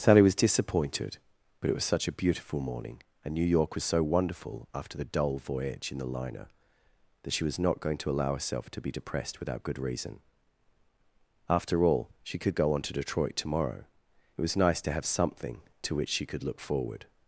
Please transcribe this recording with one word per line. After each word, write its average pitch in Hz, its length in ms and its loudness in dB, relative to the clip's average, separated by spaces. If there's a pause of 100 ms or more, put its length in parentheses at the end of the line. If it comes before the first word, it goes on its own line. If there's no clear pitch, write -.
Sally 104 220 10
was 98 100 8
disappointed, - 840 0 (400)
but - 100 0
it - 60 2
was - 80 -4
such - 240 0
a 80 120 -6
beautiful 85 400 0
morning, 60 440 -6 (200)
and 76 120 -4
New 85 100 2
York 82 300 4
was 80 80 -2
so 85 180 2
wonderful 80 720 -2
after - 240 -8
the 71 160 -6
dull 73 280 0
voyage 67 520 -6
in 69 60 -8
the 64 160 -4
liner 60 340 -8 (760)
that - 100 -6
she - 100 -4
was 76 160 -2
not 90 220 2
going 78 160 -2
to - 120 -4
allow 69 240 0
herself 64 360 -6
to - 100 -10
be 71 140 -6
depressed - 480 -6
without 65 240 -6
good 69 120 -4
reason. 62 440 -6 (1300)
After 87 340 4
all, 73 280 2 (120)
she - 140 -10
could 90 160 0
go 76 200 2
on 71 100 -2
to - 100 -10
Detroit 71 420 -2
tomorrow. 76 500 -2 (520)
It - 40 -8
was 82 160 0
nice 90 260 4
to - 100 -2
have 76 140 -4
something - 540 -2 (220)
to - 120 -4
which 73 140 -2
she - 180 -4
could 71 160 -8
look 67 160 -6
forward. 62 480 -4 (220)